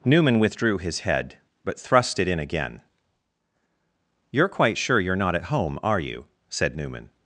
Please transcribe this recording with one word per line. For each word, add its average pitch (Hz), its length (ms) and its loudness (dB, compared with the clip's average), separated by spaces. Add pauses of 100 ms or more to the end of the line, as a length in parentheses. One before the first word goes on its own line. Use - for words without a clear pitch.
Newman 131 360 4
withdrew 107 400 0
his 85 220 -6
head, 65 360 -2 (260)
but - 160 -6
thrust - 380 2
it 92 100 0
in 90 120 0
again. 69 420 -6 (1500)
'You're 156 180 2
quite 117 280 2
sure 123 220 2
you're 92 160 0
not 92 200 2
at 85 100 -2
home, 85 380 -2
are 104 160 0
you?' 60 260 -8 (240)
said 71 260 -2
Newman. 64 360 -10 (140)